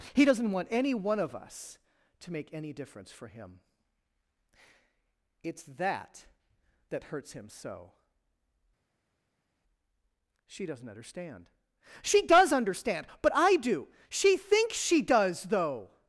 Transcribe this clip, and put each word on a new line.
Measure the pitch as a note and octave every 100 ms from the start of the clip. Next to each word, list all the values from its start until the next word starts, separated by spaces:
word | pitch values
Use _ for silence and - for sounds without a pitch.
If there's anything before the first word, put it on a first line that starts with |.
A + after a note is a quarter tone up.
| -
He | -
doesn't | C#4+ A#3 A3+
want | F#3 F3
any | A3+ C#4
one | A#3+ F#3+ G#3+
of | D#3
us | G2+ F#2 - - - _ _ _ _
to | -
make | D#3+ D3
any | D#3 D3+
difference | C#3 C3 G#2 F#2+
for | - A#2
him. | A2 F#2+ F#2 _ _ _ _ _ _ _ _ _ _ _ _ _ _ _ _ _ _
It's | D#3+ D#3+
that | - C3 F#3 B2 - - - _ _ _ _ _ _
that | D3
hurts | - D3 -
him | C3+ G#2
so. | - B2+ F#2 F2+ _ _ _ _ _ _ _ _ _ _ _ _ _ _ _ _ _ _ _ _ _ _ _ _ _ _
She | - F#3
doesn't | C3 B2
understand. | G#2 A2+ F3+ F3 G2 F2 _ _ _ _ -
She | - G4+
does | - E4 F#4+
understand! | C#4 G#3+ F3+ A#3+ E3+ - -
But | D4+
I | C#4+ F4+
do. | F4+ A#3+ E3 - _ _
She | - G4
thinks | F#4 - G#4 A4+
she | - - E4+
does, | G#3 B3 F#3+ E3+
though!" | F3+ G3+ D#3+ B2 F#2+ _